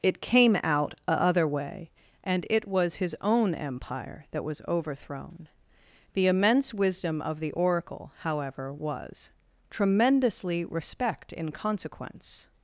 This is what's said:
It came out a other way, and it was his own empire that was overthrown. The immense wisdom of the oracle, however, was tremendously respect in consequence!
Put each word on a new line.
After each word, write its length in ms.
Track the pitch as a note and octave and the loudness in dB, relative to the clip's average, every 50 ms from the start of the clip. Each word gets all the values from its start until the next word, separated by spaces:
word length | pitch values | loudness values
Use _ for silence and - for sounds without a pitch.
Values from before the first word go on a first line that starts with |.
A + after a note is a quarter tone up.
| - | 2
It 180 | F#3+ F3+ - | 0 0 0
came 360 | - - - B3 B3 A#3 G#3 - - | -4 4 6 6 8 8 6 4 2
out 320 | E3 D3+ D3 D3+ - - _ _ | 0 2 2 0 -2 -4 _ _
a 60 | - E3 | 0 2
other 340 | C3 - F3+ E3+ F3 D#3+ | 4 4 4 4 4 2
way, 420 | D3+ D3 C#3+ C#3+ C#3+ - - D#3+ - _ _ _ _ _ _ - | 2 0 -2 -4 -6 -8 -10 -14 -14 _ _ _ _ _ _ -4
and 220 | F#3+ F#3 F3+ E3 - | -2 -2 -2 0 0
it 180 | A3 A3 - | 0 0 0
was 280 | G3 F#3+ F#3 F3 F3 - | 0 0 2 2 2 0
his 200 | - F#3+ E3+ E3 - | -2 -2 -4 -4 -2
own 340 | - G#3 A3+ A#3+ A3+ G3 E3 | 0 2 4 4 4 2 0
empire 720 | - - C#3+ B2+ B2+ - - C3 C3 - - - - D3 _ | -2 -4 -6 -6 -8 -6 -6 -8 -8 -6 -10 -12 -14 -14 _
that 120 | - D#3 - | -6 -4 -4
was 180 | D3+ D3+ - - | -4 -6 -6 -4
overthrown. 800 | - E3+ E3+ D#3 D#3 C#3 - - - C#3+ C3+ C#3 C#3 D#3+ E3 D#3 - _ _ _ _ _ _ _ _ _ _ _ _ _ | -2 -2 -2 -2 -4 -8 -8 -10 -12 -10 -10 -10 -14 -16 -18 -20 -20 _ _ _ _ _ _ _ _ _ _ _ _ _
The 140 | F#3+ F#3 | 2 4
immense 480 | F#3 F#3 F#3 G3+ G#3+ A#3+ C4+ C4+ - - | 4 6 6 6 6 4 4 2 0 0
wisdom 480 | G3 G3 F#3+ F3+ - - E3 D#3+ D3+ | 2 2 2 2 0 -2 -2 -2 -2
of 180 | - D#3 D#3 D#3 | -2 -4 -4 -2
the 120 | D#3+ D3+ | -4 -4
oracle, 600 | - - F3+ F3+ F3 E3+ - - - - E3+ D#3 _ - | 0 2 2 2 2 0 -2 -6 -12 -12 -12 -16 _ -8
however, 520 | - E3 D3+ D3+ C#3+ C3+ - - C3+ C3+ C#3+ | -4 -4 -2 -2 -4 -6 -6 -8 -8 -8 -8
was 580 | D3+ D#3 D3+ C#3 - - - - - - - _ _ _ _ _ _ _ _ | -6 -4 -4 -4 -4 -8 -10 -12 -14 -14 -16 _ _ _ _ _ _ _ _
tremendously 920 | - - G3+ G3 G3 G3+ A#3 C4 C#4 C4+ B3+ A#3 - - - F3+ E3+ E3+ E3+ | -2 0 2 4 4 4 6 6 6 4 4 2 0 -2 -4 -2 -2 -2 -2
respect 680 | - - E3 - - - _ B3+ A3+ - - - - | -2 -4 -4 -4 -4 -4 _ -2 -2 -2 -4 -12 -14
in 200 | - - E3 D#3 | -8 -6 -6 -6
consequence! 960 | - - - G#3+ G#3+ G3 - - - - B2 - - - - - - - - _ _ _ | -6 -4 -2 -2 -2 -2 -4 -10 -10 -10 -12 -12 -12 -10 -8 -6 -6 -6 -8 _ _ _